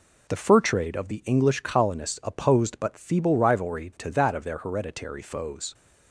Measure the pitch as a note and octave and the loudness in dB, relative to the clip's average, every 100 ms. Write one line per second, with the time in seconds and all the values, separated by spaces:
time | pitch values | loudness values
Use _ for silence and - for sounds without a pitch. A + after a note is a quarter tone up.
0 | _ _ _ - - A3 - G2 E2 F#2 | _ _ _ -6 6 6 6 -2 -2 -6
1 | F#2+ G#2+ - C3 C3+ C#3 - B2+ A2 E2 | -8 -8 0 2 4 0 0 2 2 -2
2 | D2+ - - - - B2+ A2+ - A2 - | -8 -8 -10 -2 4 4 2 -4 -8 -8
3 | - F3 E3+ C3+ A#2 A2+ F2 E2 E2+ - | -4 -2 2 4 4 2 -2 -8 -10 -12
4 | E2+ D#2+ C3+ E2+ D#2+ D#2+ F2+ F#2+ F2+ - | -4 0 0 -2 -8 -8 -6 -6 -6 -10
5 | E2 C#2 D2 - D#2+ C#2+ - - _ _ | -12 -12 -10 -8 -8 -10 -14 -14 _ _
6 | _ | _